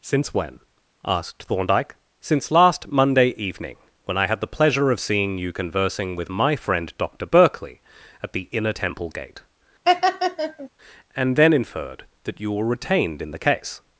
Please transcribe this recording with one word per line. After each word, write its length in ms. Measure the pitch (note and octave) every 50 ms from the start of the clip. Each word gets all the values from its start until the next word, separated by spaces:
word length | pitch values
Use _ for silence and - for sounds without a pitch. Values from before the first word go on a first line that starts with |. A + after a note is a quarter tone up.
| -
"Since 300 | - - C3+ C#3+ - -
when?" 280 | G#2 E2+ C#2 B1+ - _ _ _ _ _ _ _ _ -
asked 380 | - F#2+ F2 E2+ - - _ -
Thorndyke. 520 | - A2 F#2 F#2 F#2 G2 A2 C#3+ - - _ _ _ _ _
"Since 300 | - - D#3 C#3+ - -
last 380 | D#3 E3 F3+ F3+ E3 - -
Monday 480 | - - C#3 C3+ C#3 C3+ C3 B2+ B2+ -
evening, 400 | - G#2+ F#2+ F2+ - - C2 - _ _ _ _ _ _
when 120 | - F#2
I 80 | F#2+ G2
had 160 | F#2 A2 G#2
the 80 | A2 -
pleasure 400 | - - D#3 D#3 B2 C3+ C#3 C3+
of 100 | B2
seeing 400 | - - - G#2 G#2 G2+ G2 F#2+
you 140 | F#2 F2+ F2+
conversing 640 | E2+ - F#2 E2+ D#2+ F#2+ F#2+ F#2+ - - G2+ F#2 F2+
with 140 | F2 E2+ D#2
my 260 | F#2 G2 A#2+ D3 D#3
friend 380 | C3+ - - F#2 E2+ E2 D#2+ -
Doctor 280 | - F2+ - _ _ F#2+
Berkeley 560 | E2 - F3 F3+ - - - - C#2 B1 _ _ _ - - - - - _ -
at 80 | -
the 160 | - G2 F2+ _ -
Inner 200 | A2+ G#2+ F2+
Temple 380 | F2 - - F2 D#2+ - F2 E2
gate, 320 | - D2+ C#2 - _ - _ _ _ _ _ _ _ _ _ F4 F4+ F4 F#4 F#4 F4+ - F4+ F4+ F4+ - D#4 D#4 D#4 - C#4 B3+ _ _ - - - - _ _ _
and 200 | C#3 C3 C3 B2+
then 180 | C#3 D3+ E3 D#3+
inferred 520 | C3+ A2+ - - D#2 D2 C2 C2 - - _ _ _ _
that 160 | - - -
you 100 | G#2 G#2
were 140 | G#2 G2+ A2
retained 560 | A#2 A#2+ A#2+ - - F#3+ F#3 A2 E2 D#2 C#2+
in 100 | D#2+ D2+
the 140 | D#2 - -
case. 380 | D3 C3+ - - - - - _ _ _